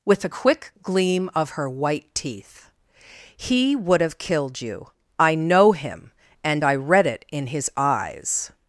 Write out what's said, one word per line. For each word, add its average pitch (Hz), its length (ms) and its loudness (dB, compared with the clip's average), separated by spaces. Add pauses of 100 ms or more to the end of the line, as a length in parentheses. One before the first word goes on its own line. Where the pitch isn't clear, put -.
with 202 200 2
a 180 40 -6
quick - 440 -2 (120)
gleam 185 500 0
of 156 180 -2
her 143 180 -6
white 147 440 -4
teeth. - 560 -10 (640)
"He 262 400 0
would 180 260 2
have 160 180 -2
killed 139 420 -4
you. 107 300 -10 (280)
I 160 160 4
know 180 360 6
him, 143 400 -8 (320)
and 151 220 0
I 139 120 2
read 160 320 4
it - 240 -6
in 139 160 -6
his 139 300 -6
eyes. 107 760 -4 (180)